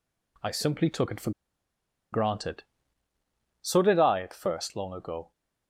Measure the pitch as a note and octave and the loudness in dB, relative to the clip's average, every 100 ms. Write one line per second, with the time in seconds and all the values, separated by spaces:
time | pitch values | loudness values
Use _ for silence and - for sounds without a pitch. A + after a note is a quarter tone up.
0 | _ _ _ _ G#2 - D3+ C#3+ E3 - | _ _ _ _ -6 -2 -2 0 -2 0
1 | C3 A2 - - _ _ _ _ _ _ | -2 -2 -6 -6 _ _ _ _ _ _
2 | _ A2+ G#2+ G2 F2+ D#2+ _ _ _ _ | _ 0 0 -2 -6 -10 _ _ _ _
3 | _ _ _ _ _ _ - F3+ F#3+ F3 | _ _ _ _ _ _ 0 4 6 6
4 | D3+ F#2+ F#2 - G2 E2 - G#2 F#2+ F#2 | 6 4 -2 -4 -4 -4 -6 -8 -8 -8
5 | F2 E2 E2 _ _ _ | -8 -8 -10 _ _ _